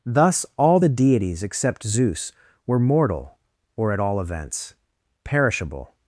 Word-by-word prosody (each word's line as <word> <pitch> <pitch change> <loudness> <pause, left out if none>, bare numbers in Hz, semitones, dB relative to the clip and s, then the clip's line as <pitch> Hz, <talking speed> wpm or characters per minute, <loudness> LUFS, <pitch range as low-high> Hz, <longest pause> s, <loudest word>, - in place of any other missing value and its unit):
Thus 155 +9 +3
all 165 +6 +6
the 180 -2 +5
deities 120 - +1
except 120 +6 -3
Zeus 110 -4 -1 0.3
were 125 0 +1
mortal, 140 +4 +1 0.4
or 110 -1 -1
at 100 - -3
all 100 0 -1
events, 85 -4 -8 0.5
perishable. 140 -4 -1
125 Hz, 130 wpm, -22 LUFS, 100-140 Hz, 0.5 s, all